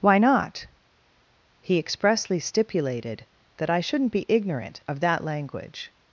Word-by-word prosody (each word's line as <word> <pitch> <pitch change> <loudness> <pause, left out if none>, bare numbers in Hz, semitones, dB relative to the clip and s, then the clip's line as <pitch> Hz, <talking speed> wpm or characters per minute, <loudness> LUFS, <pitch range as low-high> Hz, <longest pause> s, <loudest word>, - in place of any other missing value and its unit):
"Why 200 0 +7
not?" 255 +7 +3 0.9
"He 185 -2 +1
expressly 200 +3 +1
stipulated 135 - -2 0.3
that 155 - -3
I 170 +1 +3
shouldn't 265 - 0
be 200 -2 -1
ignorant 190 - -1
of 145 -1 -6
that 170 -2 +2
language." 150 -3 -8
175 Hz, 125 wpm, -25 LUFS, 150-210 Hz, 0.9 s, Why